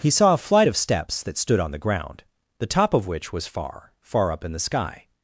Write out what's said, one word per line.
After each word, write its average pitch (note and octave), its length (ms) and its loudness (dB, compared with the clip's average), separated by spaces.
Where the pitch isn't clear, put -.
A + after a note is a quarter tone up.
He D3+ 80 2
saw F#3+ 240 6
a D#3+ 40 4
flight G#3 300 4
of B2+ 120 2
steps - 460 -2
that E2 140 -6
stood A2 220 2
on D#2+ 120 -2
the D2 60 -8
ground, D#2 460 -4
the A#2+ 60 -4
top F3+ 280 2
of A2 120 2
which E2+ 280 -6
was E2+ 140 -6
far, - 520 -10
far G2 320 0
up D#2 140 -8
in D#2+ 80 -6
the D#2+ 60 -6
sky. - 480 -6